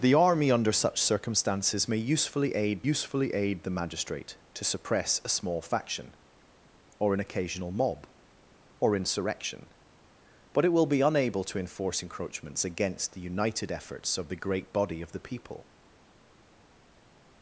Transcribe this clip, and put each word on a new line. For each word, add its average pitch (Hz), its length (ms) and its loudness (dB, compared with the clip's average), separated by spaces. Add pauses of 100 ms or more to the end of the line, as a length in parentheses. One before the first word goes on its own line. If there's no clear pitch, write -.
The 131 140 8
army 160 340 6
under 117 220 6
such - 280 0
circumstances 104 880 0
may 113 220 0
usefully 143 460 0
aid 104 320 0
usefully 139 480 0
aid 101 320 0
the 90 120 -2
magistrate 82 600 -6 (160)
to - 100 -10
suppress - 580 0
a - 60 -6
small 87 320 -2
faction, - 560 -6 (840)
or 104 140 4
an 98 80 2
occasional 92 500 -4
mob, 101 360 -2 (720)
or 104 180 4
insurrection; - 760 -4 (800)
but 147 100 6
it 180 80 4
will 165 140 6
be 139 160 4
unable 131 400 2
to - 160 -4
enforce 92 420 -4
encroachments 82 640 -8
against 92 480 -2
the 95 80 -12
united 95 500 -2
efforts - 460 -6
of 85 120 -6
the 87 140 -6
great 95 300 -2
body 87 300 0
of 85 80 -12
the 95 100 -8
people. - 500 -12 (1700)